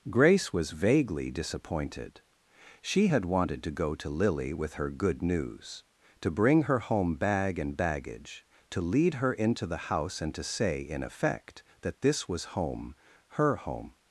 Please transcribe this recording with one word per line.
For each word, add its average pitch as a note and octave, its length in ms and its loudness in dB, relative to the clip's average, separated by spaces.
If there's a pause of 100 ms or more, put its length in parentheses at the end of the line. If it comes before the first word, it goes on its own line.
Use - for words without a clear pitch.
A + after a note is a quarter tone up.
Grace D#3 420 6
was D#2 200 -2
vaguely F2 580 2
disappointed. D2 920 -6 (600)
She G#3 260 4
had C#3 200 4
wanted E2+ 380 0
to E2 80 -4
go D#2 240 0
to - 140 -8
Lily D2 440 0
with D#2 220 -4
her C#2+ 160 -4
good D2+ 340 0
news, D2+ 580 -2 (380)
to G2 100 -2
bring B2 340 4
her C3+ 180 0
home F#2+ 340 2
bag G2 440 0
and C#2+ 160 -2
baggage, C#2 720 -4 (220)
to F#2+ 140 -4
lead C#3+ 320 2
her B2+ 180 0
into A2 320 2
the E2 240 -6
house E2+ 320 -2
and D#2 140 -2
to D#2 100 -6
say, D#2+ 380 -2
in C#2 200 -6
effect, - 600 -4 (180)
that - 220 -6
this D3 260 0
was - 240 -6
home, B1 420 -4 (460)
her D3 160 2
home. - 400 -8 (140)